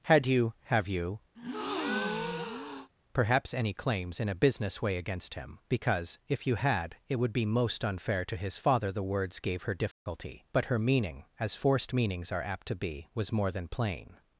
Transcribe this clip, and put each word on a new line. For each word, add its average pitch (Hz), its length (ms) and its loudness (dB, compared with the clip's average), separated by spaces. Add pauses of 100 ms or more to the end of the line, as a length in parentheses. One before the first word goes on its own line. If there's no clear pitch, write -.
"Had 151 200 8
you 123 380 4
have 107 240 2
you, 92 320 -2 (1900)
perhaps 123 400 2
any 113 180 0
claims 92 480 -2
in 110 80 0
a 98 80 0
business 113 460 2
way 98 160 2
against 90 380 -6
him? 127 320 -12
Because, 98 500 0 (100)
if 135 200 -2
you 120 80 2
had, 98 400 0 (120)
it 131 100 -2
would 120 140 0
be 113 140 2
most 113 380 2
unfair 98 420 0
to 110 100 -6
his 90 220 -4
father" 113 340 2
The 98 120 -4
words 95 340 -2
gave 90 260 -2
her 95 120 -2
difficulty; - 760 -6
but 127 140 2
her 123 140 2
meaning, 110 460 0 (120)
as 113 160 -2
forced 135 400 0
meanings 98 400 0
are 87 100 -2
apt 95 260 -6
to 104 80 -2
be, 78 380 -6
was 110 160 -2
more 101 220 0
than 87 160 -6
plain. 90 480 -4 (240)